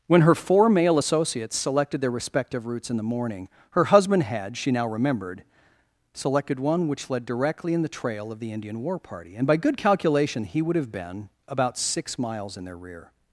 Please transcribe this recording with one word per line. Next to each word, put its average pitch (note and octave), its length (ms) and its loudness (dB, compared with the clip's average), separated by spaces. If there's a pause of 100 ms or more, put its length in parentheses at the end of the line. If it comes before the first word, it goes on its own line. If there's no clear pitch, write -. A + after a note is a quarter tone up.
When E3+ 140 8
her D#3+ 140 8
four G3+ 340 4
male E3+ 300 4
associates C#3+ 580 -2
selected C#3+ 460 0
their B2+ 100 0
respective A#2+ 540 -4
routes A#2+ 240 -8
in A#2+ 80 -2
the G#2+ 60 -4
morning, A2+ 460 -6 (220)
her E3+ 140 4
husband G3 380 6
had, G#2+ 340 -6
she - 140 -2
now A#2+ 160 0
remembered, A2 560 -2 (680)
selected C#3 460 -2
one D#3+ 280 0
which C#3+ 220 -6
led B2 160 -4
directly C#3 480 -2
in E3+ 100 0
the D3+ 60 -2
trail A2 420 -6
of A2 80 -12
the A2+ 120 -8
Indian G#2+ 300 -8
war E3+ 180 -6
party, F2 360 -16
and A#2+ 100 -2
by D3+ 120 4
good E3+ 200 0
calculation D3 680 2
he B2 160 -2
would E3 140 -2
have C#3 160 -2
been G2 380 -10 (180)
about B2+ 300 -2
six - 400 -6
miles G#2+ 400 -6
in F#2 80 -10
their F2+ 120 -12
rear. F2 340 -16 (220)